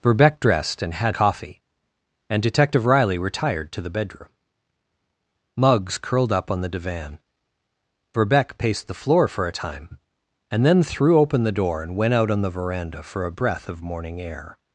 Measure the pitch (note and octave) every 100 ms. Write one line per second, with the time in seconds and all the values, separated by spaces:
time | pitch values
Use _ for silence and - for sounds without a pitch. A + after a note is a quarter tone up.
0 | B2 A2 D3+ D3+ B2 E2 - - F2 F2
1 | A2 - G#2 - - - _ _ _ _
2 | _ _ _ G#2+ A2 - D3 C#3 A2+ C3+
3 | A2 F2+ F#2 - D3+ E2+ G#2 - F2 G2
4 | G#2 - - _ _ _ _ _ _ _
5 | _ _ _ _ _ - C3 A#2 F#2+ -
6 | - B2+ B2 F#2+ - F#2 F2+ F2+ F2+ E2+
7 | D2 D2 _ _ _ _ _ _ _ _
8 | _ A#2 G#2 C#3 C3 - A#2 G2+ - -
9 | C3 E3+ B2+ - F2 - E2 D2 D2+ -
10 | _ _ _ _ _ G#2+ C3+ F#3 E3 -
11 | C#3+ E3 D3 C3 A2+ G2+ F#2 D#2+ D#2+ F#2
12 | A2 B2 A2 G#2 G2 F2+ F2+ F2+ E2+ D2+
13 | - G2+ F2+ F2+ B2 F2 - E2 F2 E2+
14 | E2 F2 F2 D#2+ E2 - _